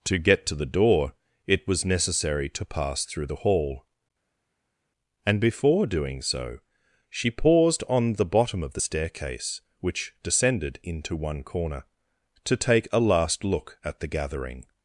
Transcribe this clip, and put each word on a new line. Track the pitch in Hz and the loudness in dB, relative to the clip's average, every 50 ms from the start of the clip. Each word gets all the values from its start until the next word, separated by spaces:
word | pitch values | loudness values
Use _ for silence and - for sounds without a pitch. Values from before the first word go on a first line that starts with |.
| _ | _
To | - 95 | 0 -2
get | 87 80 98 98 - - | 2 6 6 6 6 4
to | - 80 | -6 -4
the | 73 73 | -4 -4
door | 67 - 90 104 117 104 78 71 64 - _ _ _ _ _ _ | -2 2 4 6 6 6 4 4 -2 -6 _ _ _ _ _ _
it | - 98 92 _ | 0 0 0 _
was | - 95 85 - | -2 -2 0 2
necessary | 92 92 87 - - 82 - - 78 73 73 71 71 | 0 0 0 0 -2 -2 -2 -2 0 -2 -2 -4 -4
to | _ - - | _ -8 -10
pass | _ - 82 71 69 71 - - | _ -4 -4 -4 -4 -4 -6 -6
through | - - 80 76 | -6 -6 -8 -6
the | 69 76 - - | -6 -8 -2 2
hall, | 101 98 85 76 69 67 65 _ _ _ _ _ _ _ _ _ _ _ _ _ _ _ _ _ _ _ _ _ _ _ _ _ _ _ _ _ | 2 2 2 2 -2 -6 -8 _ _ _ _ _ _ _ _ _ _ _ _ _ _ _ _ _ _ _ _ _ _ _ _ _ _ _ _ _
and | 104 104 104 | 0 2 4
before | 107 117 - - - 143 160 196 214 | 2 2 2 4 2 4 4 4 0
doing | 120 92 78 71 67 67 65 | 0 -2 -2 -2 -4 -6 -6
so | - - - 65 62 60 58 - _ _ _ _ _ _ _ _ _ _ | -6 -6 -4 -4 -6 -8 -10 -14 _ _ _ _ _ _ _ _ _ _
she | - - - 123 | -10 -4 -4 -4
paused | - - 131 151 165 165 165 165 160 - - - | -2 2 4 6 6 6 4 4 2 -2 -2 0
on | 127 127 120 117 110 | 0 2 2 0 0
the | 101 101 | 0 0
bottom | 85 98 107 120 117 - 92 76 | 2 4 2 2 2 -2 -6 -6
of | 71 - | -6 -6
the | |
staircase | 95 - - - 78 80 80 - - 73 69 62 57 - - - - _ _ _ _ | -6 -6 -4 -2 -4 -4 -4 -6 -8 -8 -8 -8 -8 -8 -10 -10 -10 _ _ _ _
which | - - - - - - _ _ - | -4 -4 -4 -4 -8 -10 _ _ -6
descended | - - - 123 127 - 82 76 69 67 - - | -2 0 2 2 2 0 0 -4 -6 -8 -8 -8
into | 90 85 78 73 - 87 | -8 -8 -6 -6 -6 -6
one | 78 78 76 76 71 67 | -4 -4 -4 -6 -6 -8
corner, | - - 90 85 80 71 67 - _ _ _ _ _ _ _ _ _ _ _ _ | -6 -4 -4 -4 -2 -4 -8 -12 _ _ _ _ _ _ _ _ _ _ _ _
to | - 160 | -2 0
take | - - - 117 113 - - - | 0 2 2 2 2 2 2 0
a | 117 | 2
last | 117 107 92 82 82 82 - - - | 4 6 4 4 4 0 -2 -4 -2
look | 98 92 78 - - - _ - | -2 -2 -2 -2 -10 -20 _ -10
at | 76 - _ | -10 -8 _
the | - | -8
gathering. | 76 78 78 71 69 71 69 64 64 64 64 - _ _ _ | -6 -4 -4 -4 -4 -6 -6 -8 -8 -10 -14 -16 _ _ _